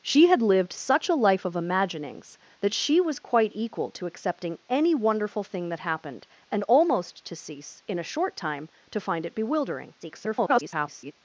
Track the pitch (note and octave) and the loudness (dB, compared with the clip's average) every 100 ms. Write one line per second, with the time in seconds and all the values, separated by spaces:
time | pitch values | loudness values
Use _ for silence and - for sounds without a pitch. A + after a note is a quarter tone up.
0 | - C#4+ E4+ F4 A3+ F#3+ F3+ - - C#4+ | 2 6 8 6 6 4 2 -6 0 0
1 | - D#4+ G#3 F#3+ F3+ F3 E3+ F#3 F#3+ D#3+ | 2 2 4 2 -2 -4 -2 0 0 -4
2 | C#3+ - - - _ _ G3+ - - D#4+ | -10 -12 -18 -20 _ _ -2 -2 2 2
3 | E4+ C#4 - A#3 A3 G#3 A3+ - B2 - | 2 -4 0 2 2 -2 -6 -4 -6 -6
4 | F3 - F#3 - F3 E3 _ C4 E4 D4+ | -10 -4 -6 -4 -8 -8 _ 0 2 4
5 | A3 G#3+ G#3 G#3+ G3 F3+ F3 E3+ F3 D#3+ | 2 2 -2 -4 -6 -6 -6 -6 -4 -4
6 | D3 B2 - _ _ G3+ G#3 C4 E4+ A3 | -6 -14 -18 _ _ -4 4 4 6 0
7 | E3+ - - E3 - C#3+ - - - F3 | -2 -14 -14 -14 -12 -14 -16 -16 -6 -6
8 | D#3+ D4+ F#4+ - D#3+ C#3+ D#3+ _ _ G#3 | -4 -4 -4 -4 -6 -6 -10 _ _ -8
9 | - E3 E3+ - A3 D4+ A#3 C#3 C3 _ | -4 -4 -4 -6 -2 -2 -2 -6 -10 _
10 | E3 - G#3+ A3 F#3+ - D#3 D#3+ D3 - | -16 -10 -6 -2 2 2 0 -4 -6 -8
11 | C#3 _ | -16 _